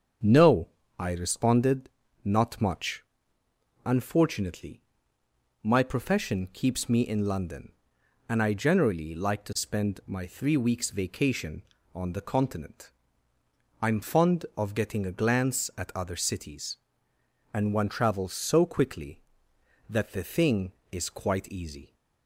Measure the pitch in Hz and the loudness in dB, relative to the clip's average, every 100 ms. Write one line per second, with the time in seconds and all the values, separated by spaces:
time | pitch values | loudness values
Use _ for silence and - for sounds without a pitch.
0 | _ _ 104 131 170 98 82 _ _ - | _ _ 6 10 10 6 -2 _ _ -8
1 | 90 87 87 - 117 120 127 135 - _ | -4 -4 -4 0 4 4 4 0 -4 _
2 | _ _ 101 107 117 - 101 80 - - | _ _ 0 2 2 0 -2 -2 -8 -8
3 | _ _ _ _ _ _ _ _ - 127 | _ _ _ _ _ _ _ _ -2 0
4 | - 165 160 - 92 - 73 - _ _ | 2 2 2 0 -6 -6 -16 -16 _ _
5 | _ _ _ _ _ _ 107 123 131 123 | _ _ _ _ _ _ 2 2 2 -4
6 | - 101 - 98 92 - 131 123 - 117 | -2 -2 0 -4 -4 -2 -2 -2 0 0
7 | - 107 101 98 87 - 60 _ _ _ | 2 0 0 -2 -4 -8 -14 _ _ _
8 | _ _ - 113 107 98 143 190 127 87 | _ _ -4 0 0 2 2 4 2 0
9 | 78 82 98 104 - - - 107 104 98 | -6 -4 -2 -4 -4 -8 -4 -2 -2 -4
10 | - 98 90 - 139 156 120 120 - 98 | -10 -10 -10 -4 0 2 2 0 -2 -4
11 | 92 - 143 120 80 82 - _ _ 90 | -4 0 0 0 -6 -10 -16 _ _ -6
12 | 90 90 - 135 139 85 71 - - _ | -6 -6 -2 0 0 -4 -12 -18 -20 _
13 | _ _ _ _ _ _ _ _ 110 107 | _ _ _ _ _ _ _ _ 0 0
14 | - 160 175 175 - - 104 104 104 113 | 2 4 4 2 -2 -6 -4 -2 -2 -2
15 | 95 90 110 127 131 127 - - 92 - | -4 -2 0 2 0 -2 -6 -8 -8 -8
16 | 90 87 - 117 - 73 - - _ _ | -8 -4 -4 -4 -10 -12 -12 -12 _ _
17 | _ _ _ _ _ - 104 104 104 - | _ _ _ _ _ -2 0 0 -2 0
18 | 117 101 92 - - 156 170 - 135 - | 0 0 -6 -6 2 2 2 0 -2 -2
19 | 71 - _ _ _ _ _ _ - 107 | -14 -16 _ _ _ _ _ _ -4 -4
20 | 101 98 87 - 165 107 92 _ _ 90 | -2 -6 -4 2 2 2 -2 _ _ -8
21 | - - 104 95 - 95 82 71 65 _ | -8 -4 -2 -2 -4 -10 -10 -12 -18 _
22 | _ _ | _ _